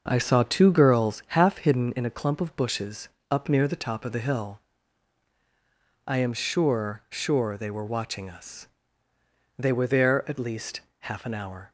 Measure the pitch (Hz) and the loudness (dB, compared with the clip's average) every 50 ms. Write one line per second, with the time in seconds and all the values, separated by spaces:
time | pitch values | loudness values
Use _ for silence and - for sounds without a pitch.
0 | _ - 127 120 - - 131 123 120 - - - 190 196 175 160 143 135 123 117 | _ 0 0 0 2 4 4 4 4 2 4 6 6 6 8 8 8 8 6 4
1 | 113 110 101 - - _ - 165 175 196 - - - 160 135 123 120 123 - 131 | 2 0 -2 -6 -12 _ 4 4 4 4 2 0 0 0 2 2 0 -2 -2 -4
2 | 120 120 - - - 143 147 - 180 165 _ - 131 120 - - 101 101 101 - | -4 -6 -6 -4 -2 -2 -2 -2 -6 -8 _ -2 -2 -2 -2 -6 -6 -8 -8 -14
3 | - - _ _ _ _ 139 143 - - 147 135 139 143 165 - - 123 113 110 | -16 -20 _ _ _ _ -4 -2 0 2 2 2 2 0 -2 -6 -6 -6 -6 -6
4 | - 123 113 120 110 135 139 117 104 101 104 - _ _ _ _ _ _ _ _ | -6 -6 -6 -4 -4 -2 -4 -4 -4 -8 -12 -16 _ _ _ _ _ _ _ _
5 | _ _ _ _ _ _ _ _ _ _ _ _ _ _ _ _ _ _ _ _ | _ _ _ _ _ _ _ _ _ _ _ _ _ _ _ _ _ _ _ _
6 | _ - 135 127 127 120 117 - - - - 180 170 147 123 113 104 104 107 - | _ -4 0 0 0 0 -2 -4 -6 -4 0 0 2 2 2 0 -2 -6 -8 -10
7 | _ _ - - - - 151 131 117 107 101 101 110 104 104 107 107 104 117 113 | _ _ -12 -8 -2 0 0 0 0 -2 -4 -6 -8 -8 -6 -8 -6 -6 -6 -6
8 | 110 - - - 95 95 87 87 - - - - - _ _ _ _ _ _ _ | -6 -6 -10 -10 -10 -14 -14 -18 -18 -18 -18 -18 -20 _ _ _ _ _ _ _
9 | _ _ _ _ _ _ _ _ _ _ _ - 127 131 127 120 127 123 131 131 | _ _ _ _ _ _ _ _ _ _ _ -4 -2 0 0 0 0 2 2 4
10 | 131 127 131 139 - - 139 131 120 120 113 107 - - - - _ _ _ _ | 4 4 2 2 -2 -4 -6 -6 -6 -6 -6 -8 -10 -10 -12 -14 _ _ _ _
11 | - - 110 98 - 127 110 104 101 95 92 92 98 - | -10 -10 -10 -8 -6 -8 -8 -6 -8 -10 -12 -14 -14 -16